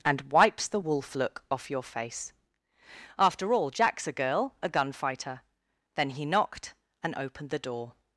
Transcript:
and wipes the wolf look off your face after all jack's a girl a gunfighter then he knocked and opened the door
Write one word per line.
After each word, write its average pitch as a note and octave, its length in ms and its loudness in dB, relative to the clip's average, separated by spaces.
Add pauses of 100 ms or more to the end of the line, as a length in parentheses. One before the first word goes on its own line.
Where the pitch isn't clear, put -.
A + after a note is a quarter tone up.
and C#3 280 0
wipes F#3+ 360 6
the G#3+ 120 -2
wolf D#3 380 -2
look - 360 -2
off C3 200 -4
your C3 140 -4
face - 480 -8 (840)
after F#3+ 340 4
all F3+ 180 2
jack's A3 380 2
a D3+ 40 -4
girl D3 500 0
a E3 80 -2
gunfighter C3+ 720 -2 (540)
then C#3+ 140 0
he C#3+ 160 -6
knocked - 480 0 (280)
and E3 140 -6
opened C3+ 340 -8
the D3+ 80 -2
door A#2+ 360 -8 (220)